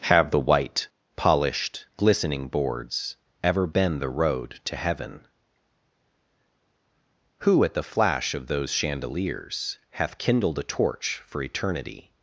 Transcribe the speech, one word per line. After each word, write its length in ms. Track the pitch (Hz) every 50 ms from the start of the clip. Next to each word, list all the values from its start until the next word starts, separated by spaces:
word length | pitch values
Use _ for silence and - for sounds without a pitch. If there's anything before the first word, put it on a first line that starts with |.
| -
Have 280 | - 87 85 80 76
the 80 | 78 73
white, 480 | 65 67 73 71 69 - _ - - - _ _ _ _ _
polished, 680 | - - 92 80 71 71 67 - - - - - - - _ _
glistening 500 | - 104 107 101 - - 78 73 67 67
boards 720 | 67 - 76 69 65 60 60 60 60 - - - - - _ _ _ _ _ -
ever 240 | 87 87 95 92
been 320 | 82 - 95 95 90 80 69
the 100 | 67 65
road 520 | 64 73 82 78 67 64 60 58 - - _
to 140 | - -
heaven? 500 | - - 87 82 - - 55 - - - _ _ _ _ _ _ _ _ _ _ _ _ _ _ _ _ _ _ _ _ _ _ _ _ _ _ _ _ _ _ _ _ _ _ _ _ _ _ _ _ _ _ _ -
Who 200 | 196 202 156 98
at 80 | 80 -
the 100 | - 76
flash 500 | - - - 110 95 76 65 - - -
of 140 | 71 64
those 240 | 64 73 71 69 67
chandeliers 1040 | - - - 76 71 69 64 62 69 87 98 85 60 50 50 - - - - - - _ _ _
hath 260 | - - 80 - -
kindled 400 | _ - - 123 123 101 85 76
a 60 | - 71
torch 580 | - - - 113 71 - - - - - - -
for 180 | _ - 73 67
eternity? 680 | 65 - - - 98 90 71 65 52 53 - - _ _ _